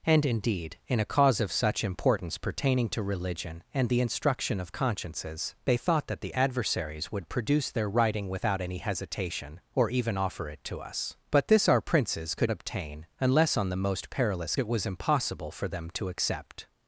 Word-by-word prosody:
And, 155 -2 +5
indeed, 105 - -1
in 125 - +1
a 110 - +2
cause 140 -3 +5
of 100 -6 0
such 110 +4 +2
importance 95 - 0
pertaining 130 -4 +1
to 110 - -2
religion 90 -4 -4
and 130 -3 +2
the 125 0 +3
instruction 125 -3 0
of 90 -1 -7
consciences, 85 - -3
they 125 -3 +4
thought 155 +3 +1
that - - -5
the - - -6
adversaries 105 - 0
would 100 -6 -5
produce 140 +5 +1
their 110 -4 -1
writing 110 -2 +2
without 95 +1 -1
any 90 0 -4
hesitation, 85 -5 -4 0.2
or 125 -5 +4
even 115 -4 0
offer 95 -5 -2
it 75 - -13
to - - -5
us. - - -5
But 145 -1 +4
this 220 -2 +7
our - - +6
princes 100 - +1
could - - +1
obtain, 75 +2 -5
unless 135 +5 +4
on 95 -2 +1
the 90 - -2
most 95 0 -2
perilous 100 -10 0
it 125 -5 0
was 115 -2 0
impossible 95 -4 0
for - - -4
them 85 -1 -7
to 95 0 -2
accept. 90 - -3
105 Hz, 185 wpm, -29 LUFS, 90-125 Hz, 0.2 s, this